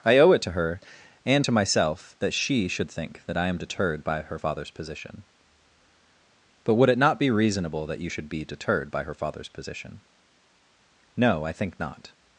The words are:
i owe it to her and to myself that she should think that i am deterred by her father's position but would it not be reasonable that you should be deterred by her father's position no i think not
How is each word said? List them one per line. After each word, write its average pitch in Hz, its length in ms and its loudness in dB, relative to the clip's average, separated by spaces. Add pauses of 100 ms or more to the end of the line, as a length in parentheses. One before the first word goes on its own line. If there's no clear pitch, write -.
i 117 140 8
owe 160 140 8
it 143 120 4
to 95 80 -4
her 85 280 -2 (460)
and 135 200 2
to 135 80 0
myself 98 680 0
that 95 140 -2
she 117 340 0
should 90 240 -4
think - 340 -12
that 85 120 -4
i 87 100 0
am 90 100 -2
deterred 82 460 -4
by 78 180 -4
her 80 180 -10
father's 76 340 -6
position - 540 -14 (1400)
but 113 100 4
would 123 140 6
it 123 100 2
not 143 200 2
be 139 120 2
reasonable 92 560 0
that 78 120 -6
you 85 100 -6
should 82 220 -10
be 78 160 -6
deterred 73 460 -4
by 73 140 -4
her 76 100 -10
father's - 340 -8
position - 520 -14 (1160)
no 107 280 4
i 80 80 -4
think 95 260 -6
not - 340 -10 (260)